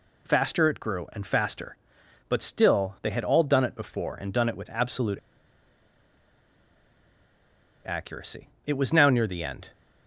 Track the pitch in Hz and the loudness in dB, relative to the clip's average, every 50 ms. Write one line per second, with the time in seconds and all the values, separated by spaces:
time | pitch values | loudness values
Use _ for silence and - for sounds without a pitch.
0 | _ _ _ _ _ - 151 127 131 - - - 160 156 143 - - 110 98 90 | _ _ _ _ _ 0 0 2 2 0 2 2 2 2 2 -2 -4 -4 -4 -4
1 | 82 - - 101 101 - - 120 107 104 - - - - - _ _ _ _ _ | -6 -6 -8 -10 -4 0 0 0 0 0 -4 -8 -10 -14 -14 _ _ _ _ _
2 | _ _ _ _ _ _ 123 120 - - - - 220 190 120 101 98 95 98 - | _ _ _ _ _ _ -2 0 0 -2 2 4 4 6 6 4 0 -2 -6 -6
3 | - 110 95 120 - 95 135 160 160 135 143 135 131 - - - 107 - - 101 | -6 -4 -2 -2 0 2 4 4 4 4 4 2 2 0 -2 -8 -12 -6 -6 -4
4 | 87 76 - - 95 98 98 120 117 117 92 85 90 - 82 113 123 123 - - | -4 -4 -6 -6 -8 -2 0 0 0 0 -2 -6 -10 -8 -4 -4 -2 -2 0 -2
5 | 123 104 101 - _ _ _ _ _ _ _ _ _ _ _ _ _ _ _ _ | -2 -2 -2 -4 _ _ _ _ _ _ _ _ _ _ _ _ _ _ _ _
6 | _ _ _ _ _ _ _ _ _ _ _ _ _ _ _ _ _ _ _ _ | _ _ _ _ _ _ _ _ _ _ _ _ _ _ _ _ _ _ _ _
7 | _ _ _ _ _ _ _ _ _ _ _ _ _ _ _ _ _ - 87 82 | _ _ _ _ _ _ _ _ _ _ _ _ _ _ _ _ _ -8 -8 -8
8 | - - 80 64 - - - - - _ _ _ _ - 147 131 139 - 160 165 | -8 -10 -12 -10 -10 -10 -12 -12 -16 _ _ _ _ -4 -2 0 0 2 4 6
9 | 147 143 127 120 113 101 92 85 80 71 65 - - - _ _ _ _ _ _ | 6 6 6 4 2 0 -2 -6 -6 -6 -8 -10 -16 -20 _ _ _ _ _ _
10 | _ | _